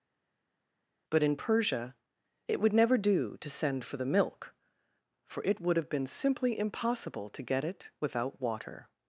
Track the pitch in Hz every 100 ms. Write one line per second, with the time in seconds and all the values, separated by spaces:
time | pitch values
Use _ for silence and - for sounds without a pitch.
0 | _ _ _ _ _ _ _ _ _ _
1 | _ 160 147 143 - 220 214 120 123 -
2 | _ _ _ _ - - 208 214 226 247
3 | 196 185 117 98 151 - 147 135 - 123
4 | 127 185 - - - _ _ _ _ _
5 | _ _ _ - - 202 175 165 - 143
6 | 131 - 277 269 254 - 208 - 226 240
7 | - - 104 - 123 131 151 196 - _
8 | 139 120 127 - 123 110 - - - _